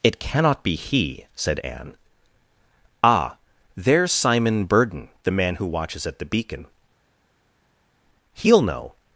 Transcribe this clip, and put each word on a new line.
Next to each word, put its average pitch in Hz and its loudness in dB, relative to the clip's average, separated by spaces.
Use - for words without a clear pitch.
'It - 2
cannot 151 0
be 87 -2
he,' 87 -4
said - -4
Anne. 64 -12
'Ah! 101 2
there's 151 2
Simon 113 0
Burden, 98 2
the - 0
man 92 0
who 90 -4
watches 80 -6
at 78 -8
the 80 -10
beacon. 80 -6
He'll 214 4
know!' 107 -6